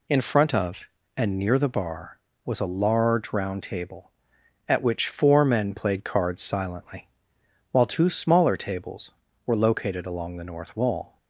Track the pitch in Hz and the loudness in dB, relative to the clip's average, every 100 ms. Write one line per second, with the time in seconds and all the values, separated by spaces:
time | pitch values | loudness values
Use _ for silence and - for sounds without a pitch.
0 | _ 139 - 143 156 113 90 - - _ | _ 0 4 4 4 2 -2 -8 -20 _
1 | _ - 107 95 98 131 139 113 87 82 | _ -4 -2 0 2 2 2 -2 -4 -8
2 | 90 - _ _ - 117 92 92 104 113 | -12 -20 _ _ -8 -4 -4 0 2 2
3 | 117 117 - 104 98 95 - 92 90 87 | 2 0 -2 -4 -2 -6 -6 -8 -8 -12
4 | _ _ _ _ _ _ - 135 127 113 | _ _ _ _ _ _ -2 0 0 0
5 | - - 143 147 143 117 101 98 104 98 | -4 2 4 6 4 2 0 -2 -2 -2
6 | - 104 90 90 - 98 92 90 - 92 | -2 0 0 0 0 0 -4 -8 -14 -18
7 | _ _ _ _ _ _ _ 131 120 - | _ _ _ _ _ _ _ 2 2 2
8 | 175 - - 175 156 95 - 92 - - | 2 2 4 4 4 0 -4 -6 -8 -14
9 | - _ _ _ - 110 113 113 104 90 | -16 _ _ _ -2 2 2 2 -4 -6
10 | 90 87 87 87 85 82 82 - 127 85 | -6 -6 -8 -8 -10 -10 -10 -2 -2 -2
11 | - _ | -8 _